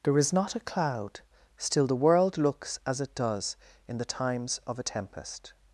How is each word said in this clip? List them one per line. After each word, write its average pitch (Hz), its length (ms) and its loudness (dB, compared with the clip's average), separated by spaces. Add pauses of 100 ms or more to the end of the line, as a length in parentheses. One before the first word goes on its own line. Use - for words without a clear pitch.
"There 143 140 4
is 147 160 4
not 190 220 0
a 240 40 -4
cloud, 127 600 -4 (380)
still - 280 2
the 127 100 2
world 170 420 6
looks - 500 -2
as 135 120 -2
it 139 140 -6
does 110 420 -2 (320)
in 120 120 -6
the 120 60 -4
times 123 600 -4
of 123 140 -6
a 123 40 -10
tempest." - 720 -10 (220)